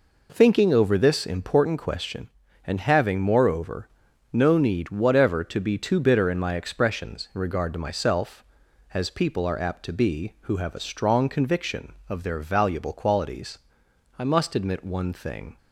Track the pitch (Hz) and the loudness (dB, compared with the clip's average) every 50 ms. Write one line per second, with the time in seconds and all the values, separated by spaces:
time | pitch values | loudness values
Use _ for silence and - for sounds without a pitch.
0 | _ _ _ _ _ _ - - 220 240 208 - 208 190 143 117 107 95 104 95 | _ _ _ _ _ _ 4 6 6 6 8 4 4 4 6 4 4 4 4 4
1 | 107 117 - - - - 90 92 90 - - 143 147 160 165 147 - - - - | 4 4 2 2 -6 -6 -6 -6 -4 2 2 4 4 4 -2 -4 -4 -6 -6 -6
2 | - - - - 117 - _ _ _ _ _ _ _ - 98 95 - 147 151 156 | -8 -10 -10 -12 -14 -16 _ _ _ _ _ _ _ -4 -4 -2 2 2 2 4
3 | 123 104 95 95 95 101 107 123 131 104 80 82 85 - - - 113 _ _ _ | 4 2 0 0 2 2 4 4 4 4 2 -2 -6 -8 -10 -12 -12 _ _ _
4 | _ _ _ _ _ _ - 117 131 151 165 165 147 117 95 87 85 - 98 101 | _ _ _ _ _ _ 0 2 4 4 4 4 4 2 2 0 -4 -6 -4 0
5 | 110 127 127 135 139 107 85 82 85 - - 107 95 107 104 101 - - 190 185 | 2 4 4 4 4 4 2 -2 -4 -4 -4 -2 -2 -2 -2 -2 -2 0 0 2
6 | 135 131 127 110 95 90 90 90 90 87 87 85 - - - - 120 113 107 - | 4 4 4 4 4 2 0 0 -2 -2 -2 -4 -6 -8 -2 0 0 0 0 -4
7 | - 57 58 - - _ _ 95 92 90 95 92 87 85 78 - 78 69 - - | -10 -12 -12 -14 -14 _ _ -4 -4 -2 -2 -2 -4 -4 -4 -6 -8 -8 -8 -2
8 | - 123 85 87 101 - - - _ _ _ _ _ _ _ _ _ _ - 95 | 0 0 0 0 -2 -6 -12 -20 _ _ _ _ _ _ _ _ _ _ -4 -4
9 | 90 - _ - 180 156 - 92 87 87 87 - 87 87 - - - - 85 95 | -4 -4 _ -2 -2 -2 0 -2 -2 -2 -2 -2 -4 -4 -6 -6 -10 -10 -2 0
10 | 120 101 76 76 85 - _ _ _ - 107 92 92 82 - - - - - - | 0 0 0 -4 -8 -10 _ _ _ -4 -4 -4 -4 -6 -8 -10 -12 -12 -8 -2
11 | - 104 113 123 131 135 - 151 135 127 170 170 - - - - - - - - | 0 2 2 2 0 0 0 -2 0 0 -2 -4 -4 -8 -8 -8 -12 -14 -20 -20
12 | - - 101 87 85 90 82 78 76 78 95 101 104 95 85 76 71 73 - - | -10 -8 -8 -6 -4 -6 -6 -6 -4 0 2 2 2 2 0 -4 -6 -8 -10 -2
13 | - 104 104 101 80 73 65 65 65 - - - _ _ _ _ _ _ _ _ | 0 0 2 2 0 -4 -8 -12 -12 -14 -16 -18 _ _ _ _ _ _ _ _
14 | _ _ _ - 127 135 156 170 160 - - 110 95 95 92 - - 95 92 92 | _ _ _ -6 -4 0 0 0 0 0 -4 -4 -2 -2 -4 -4 -6 -6 -4 -4
15 | 92 90 87 - - 78 62 52 52 - - _ _ _ | -4 -4 -6 -6 -10 -10 -10 -10 -12 -16 -18 _ _ _